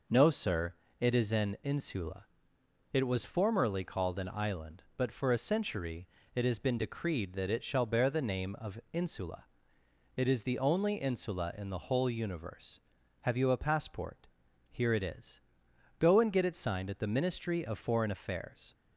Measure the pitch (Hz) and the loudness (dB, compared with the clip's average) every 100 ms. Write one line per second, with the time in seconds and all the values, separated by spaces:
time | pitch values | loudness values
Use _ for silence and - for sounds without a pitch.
0 | _ 120 156 - 104 85 85 - _ _ | _ 6 6 6 0 0 0 -6 _ _
1 | 123 120 104 110 101 101 139 143 - 95 | 2 2 2 2 0 -2 -4 -2 -2 -4
2 | 82 - - _ _ _ _ _ _ 135 | -6 -8 -18 _ _ _ _ _ _ 0
3 | 131 123 - - 208 220 120 98 92 95 | 2 0 0 0 2 2 2 0 -2 0
4 | 92 90 92 104 104 90 80 82 - - | 0 0 -4 -2 -2 -2 -8 -16 -18 -4
5 | 123 - 131 120 - 220 208 101 85 82 | -4 -2 0 2 2 0 -2 -4 -4 -6
6 | 90 _ _ - 123 117 135 120 110 - | -10 _ _ -2 0 0 0 -2 -4 -4
7 | 170 147 95 92 95 113 - 135 117 113 | -2 -2 -2 -2 -2 -2 0 -2 2 2
8 | 131 156 123 95 92 101 107 104 _ 165 | 2 2 -2 -2 -4 -6 -8 -10 _ -4
9 | 180 - 87 92 - _ _ _ _ _ | -4 -4 -6 -8 -16 _ _ _ _ _
10 | _ - 127 127 - - 135 180 208 208 | _ -2 2 2 0 0 2 2 0 -2
11 | 135 123 - 90 85 - 98 92 - 127 | -2 -2 -2 -2 -4 -4 -6 -6 0 0
12 | 127 113 107 85 85 - - - _ _ | 2 0 -4 -4 -10 -12 -16 -16 _ _
13 | _ _ - 120 131 127 156 156 - - | _ _ -2 2 2 2 2 0 -2 -8
14 | 85 - - _ _ _ _ - 120 110 | -8 -10 -20 _ _ _ _ -2 2 2
15 | 92 - - - _ _ _ _ _ _ | 0 -6 -14 -18 _ _ _ _ _ _
16 | 165 202 226 185 180 165 123 92 95 98 | 6 6 6 2 2 0 -2 -2 -2 -2
17 | 101 117 180 - - 170 110 104 - 117 | 0 2 0 -2 -2 -2 -2 -4 0 2
18 | 110 98 - 90 - - - _ _ | 2 -2 -4 -6 -6 -14 -18 _ _